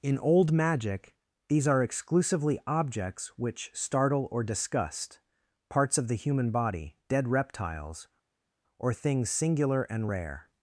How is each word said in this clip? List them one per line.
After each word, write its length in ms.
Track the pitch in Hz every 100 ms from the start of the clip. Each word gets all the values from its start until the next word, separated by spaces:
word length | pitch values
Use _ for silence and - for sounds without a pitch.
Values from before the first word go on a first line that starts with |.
In 140 | 139 135
Old 340 | 143 175 165
magic 640 | 160 160 151 110 95 - _ _ _ _
these 200 | 151 143
are 160 | 131
exclusively 720 | 123 - - 170 170 175 151 -
objects 680 | - 156 147 110 92 - - -
which 320 | 120 110 -
startle 540 | - - 135 135 143 131
or 120 | 120
disgust, 760 | 110 107 - 131 80 - - - _ _ _ _ _
parts 260 | 139 139
of 120 | - 120
the 80 |
human 340 | 117 147 135 120
body, 460 | 117 117 92 76 _ _
dead 200 | 135 123
reptiles, 800 | 131 135 - 87 80 76 82 - _ _ _ _ _ _ _
or 160 | 127
things 340 | 113 147 135 113
singular 560 | - 160 151 139 135
and 240 | - 110 107
rare. 440 | 98 80 69 - _